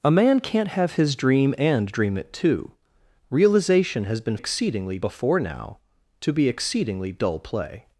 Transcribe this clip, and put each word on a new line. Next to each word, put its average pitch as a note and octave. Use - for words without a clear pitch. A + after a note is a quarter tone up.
A C#3+
man A#3+
can't A3
have F3+
his D3
dream C3+
and C3+
dream G2+
it -
too. C#3
Realization F#3
has A2+
been A2+
exceedingly F#2+
before B2
now, D#2+
to D#3
be D3
exceedingly G2
dull F2+
play. -